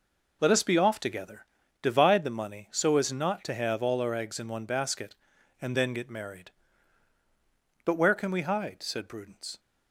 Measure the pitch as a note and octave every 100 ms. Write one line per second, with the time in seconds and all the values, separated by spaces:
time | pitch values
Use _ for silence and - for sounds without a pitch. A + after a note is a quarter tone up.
0 | _ _ _ _ D#3 G#3 - E3 G3 G#3+
1 | A#2+ G2 F#2+ G#2+ _ _ _ _ C3+ A#2+
2 | D#3+ G3+ C#3+ A2+ G#2 G#2 G#2 - D#3+ D3
3 | C3+ C3 D#3+ G3+ - A#2+ A#2 A2 B2 B2+
4 | A#2+ A#2 A2 - A2+ A2+ A2 B2+ D3+ -
5 | G#2 - _ _ _ _ B2+ B2+ B2+ A#2+
6 | B2 A2+ G2+ F#2+ F2+ _ _ _ _ _
7 | _ _ _ _ _ _ _ _ - E3+
8 | F3 G#3 G3 F#3 D#3+ G#3 E3+ - - A#2
9 | G2+ A2 G2+ G2 - - _ _ _